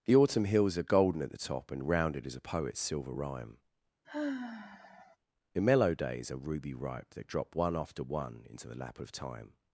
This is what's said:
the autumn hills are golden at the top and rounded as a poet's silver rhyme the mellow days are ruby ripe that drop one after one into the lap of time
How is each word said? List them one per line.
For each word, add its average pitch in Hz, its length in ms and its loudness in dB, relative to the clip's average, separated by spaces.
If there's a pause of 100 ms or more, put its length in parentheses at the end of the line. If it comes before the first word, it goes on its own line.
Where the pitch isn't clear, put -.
the 120 100 8
autumn 135 300 6
hills 101 340 4
are 85 180 4
golden 92 240 6
at 65 100 -4
the - 60 -14
top - 340 -6
and 67 160 -4
rounded 80 380 2
as 64 100 -8
a 65 60 -12
poet's 76 380 -4
silver 65 340 -6
rhyme 64 480 -6 (1900)
the 90 80 0
mellow 110 340 4
days 62 340 -6
are 67 80 -6
ruby 71 360 -6
ripe 62 380 -8
that - 180 -12
drop - 260 -4
one 85 220 0
after 73 260 -6
one 62 480 -6
into - 180 -14
the 58 80 -12
lap 62 220 -10
of - 140 -10
time 57 420 -10 (200)